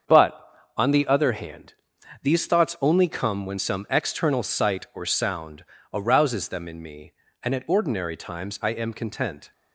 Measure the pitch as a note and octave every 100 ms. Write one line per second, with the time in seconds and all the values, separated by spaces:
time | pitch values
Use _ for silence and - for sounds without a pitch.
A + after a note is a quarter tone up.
0 | _ D#3 F#2 - - _ _ - B2+ C#3+
1 | C#3 C#3+ C#3+ G#2+ E2 D#2+ D#2 _ _ _
2 | - - C3+ E3+ - F3 E3 - C#3+ F3+
3 | F3+ - A#2+ G2+ F#2+ G2 - G2 G#2 C3+
4 | - - D#3 C3 A2 - G#2+ F#2+ - F#2+
5 | F2 - G#2+ F2+ D#2+ D2+ - - _ G#2
6 | G2+ C3+ D3+ A2+ - F2+ E2+ E2 E2 D2+
7 | D#2 _ _ _ B2 C3 - F#3+ F3+ G#2
8 | F2 E2 - E2+ G2 - A2 A2+ A2+ A2
9 | A2+ - A#2 D2 - _ _